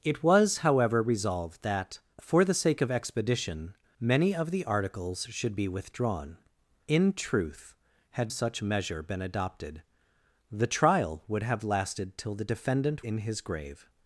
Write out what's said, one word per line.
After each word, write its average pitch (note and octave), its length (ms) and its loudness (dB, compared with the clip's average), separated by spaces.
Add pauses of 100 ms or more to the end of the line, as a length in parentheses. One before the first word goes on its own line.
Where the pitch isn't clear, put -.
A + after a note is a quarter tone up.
It D3 200 -2
was, G3 360 6
however, A#2+ 440 4
resolved F#2+ 580 -2
that, G2 380 -2 (200)
for E3+ 240 4
the F#3 100 2
sake - 280 0
of B2 80 2
expedition, G#2+ 840 -4 (240)
many C#3 340 2
of E3 160 -2
the F3+ 160 -2
articles G2 640 -2
should A2+ 260 -4
be G2+ 120 -2
withdrawn. F#2 720 -4 (500)
In F#3 260 4
truth, - 640 -4 (360)
had A2+ 220 -4
such A2+ 320 -4
measure G2+ 400 -2
been F#2 200 -6
adopted, F2+ 640 -6 (680)
the A2 160 0
trial B2+ 600 2
would G#2+ 160 -2
have A2+ 200 -2
lasted G2 540 -2
till G#2 160 -6
the G#2 100 -6
defendant C3+ 600 -2
in A2 180 -4
his G#2+ 240 -4
grave. D2 440 -8 (200)